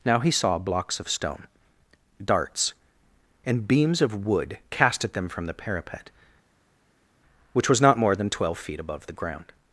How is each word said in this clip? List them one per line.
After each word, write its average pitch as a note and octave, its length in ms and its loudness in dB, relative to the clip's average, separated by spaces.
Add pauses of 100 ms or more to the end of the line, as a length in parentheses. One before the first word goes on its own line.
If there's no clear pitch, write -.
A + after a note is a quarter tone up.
Now A#2+ 160 4
he D#3+ 120 2
saw F2+ 260 0
blocks F2+ 420 -4
of - 80 -12
stone, - 360 -6 (800)
darts, F#2+ 500 0 (720)
and A#2+ 220 -2
beams D3+ 340 4
of G#2+ 240 0
wood F2 320 0 (140)
cast - 340 2
at G#2 80 -8
them F2+ 160 -4
from F2 160 -6
the E2 80 -6
parapet, - 560 -8 (1400)
which A#2+ 160 2
was A#2+ 100 6
not C#3 180 6
more G#2+ 160 4
than G2+ 140 0
twelve E2+ 300 -2
feet D2+ 220 -10
above D#2 260 -10
the - 80 -14
ground. D#2 320 -8 (260)